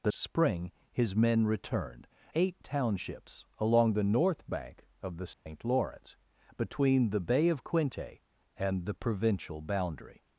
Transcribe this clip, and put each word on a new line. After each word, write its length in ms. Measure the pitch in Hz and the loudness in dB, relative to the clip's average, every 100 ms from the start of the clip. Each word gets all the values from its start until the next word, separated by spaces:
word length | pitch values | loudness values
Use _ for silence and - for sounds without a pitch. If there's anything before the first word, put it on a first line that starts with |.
The 80 | 107 | 0
spring 600 | - - - 156 87 90 _ _ | -2 -4 2 2 2 -6 _ _
his 240 | - 113 98 | -2 0 4
men 300 | 117 113 107 | 4 4 2
returned, 640 | 110 - 110 69 60 - _ - | 0 -2 -4 -4 -10 -20 _ -6
eight 300 | 160 185 - | -2 -2 -2
townships 840 | - 143 123 98 - - - - - _ | -6 0 0 0 -4 -10 -14 -20 -20 _
along 360 | 110 117 117 | 4 6 6
the 100 | 107 | 2
north 460 | 101 113 180 170 - | 2 2 2 0 -6
bank 380 | 82 64 - _ _ | -8 -8 -16 _ _
of 160 | 95 85 | -8 -6
the 100 | 92 | -10
Saint 380 | - 85 78 117 | -10 -14 -8 -2
Lawrence, 500 | 127 87 - - - _ _ _ - | 0 -2 -8 -20 -20 _ _ _ -6
between 540 | 110 - 139 135 117 | -6 2 4 4 2
the 100 | 101 | 0
Bay 300 | 85 127 170 | 0 2 2
of 140 | 147 | 0
Quinte 580 | - 165 147 - 65 - _ _ _ - | -2 0 0 -4 -10 -12 _ _ _ -4
and 280 | 98 95 87 | -2 0 -2
the 80 | |
provincial 680 | 98 120 101 110 98 - 78 | -4 -2 0 2 0 -4 -10
boundary. 600 | 78 98 90 76 58 - _ | -4 -2 -2 -4 -12 -20 _